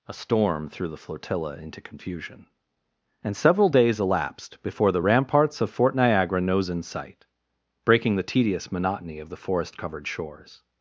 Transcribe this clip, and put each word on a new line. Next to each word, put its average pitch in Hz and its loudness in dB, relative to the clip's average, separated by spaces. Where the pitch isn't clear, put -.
A - -12
storm 90 0
threw 87 -6
the 76 -8
flotilla 78 -6
into 78 -12
confusion; - -12
and 104 -4
several 190 4
days 120 4
elapsed 90 -2
before 98 2
the 87 0
ramparts 139 2
of 104 -2
Fort 123 2
Niagara 95 2
nose 92 0
in 87 -4
sight, - -12
breaking 113 4
the 95 0
tedious 107 0
monotony 90 -4
of 78 -14
the 80 -12
forest 90 -4
covered 78 -10
shores. - -12